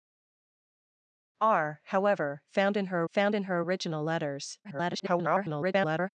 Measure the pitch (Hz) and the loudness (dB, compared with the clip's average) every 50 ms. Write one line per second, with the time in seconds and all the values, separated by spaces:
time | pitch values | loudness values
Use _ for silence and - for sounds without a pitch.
0 | _ _ _ _ _ _ _ _ _ _ _ _ _ _ _ _ _ _ _ _ | _ _ _ _ _ _ _ _ _ _ _ _ _ _ _ _ _ _ _ _
1 | _ _ _ _ _ _ _ _ 214 220 214 175 156 151 151 - _ - - 190 | _ _ _ _ _ _ _ _ 2 4 4 4 2 0 -4 -10 _ -2 0 2
2 | 196 202 202 175 156 143 143 151 _ _ - 208 196 196 208 214 196 185 190 170 | 2 2 2 2 0 -4 -4 -8 _ _ 0 2 2 2 2 0 -2 0 0 -2
3 | 165 165 - 208 202 208 214 208 190 190 180 170 170 170 185 185 - 185 156 151 | -2 0 2 2 2 2 2 0 -2 0 -2 -2 0 0 -2 -2 -2 -4 -4 -2
4 | 151 160 165 165 156 147 139 139 - - - _ _ 208 147 - 170 175 - - | -2 -2 -2 -2 -2 -4 -6 -8 -10 -12 -14 _ _ -12 -6 -4 -4 -2 -4 -4
5 | - 190 180 175 175 147 170 190 202 165 151 147 156 185 185 196 175 156 156 160 | 0 0 0 2 2 2 2 2 0 -2 -4 -2 -2 0 2 2 2 2 0 -2
6 | 180 196 _ | -2 -4 _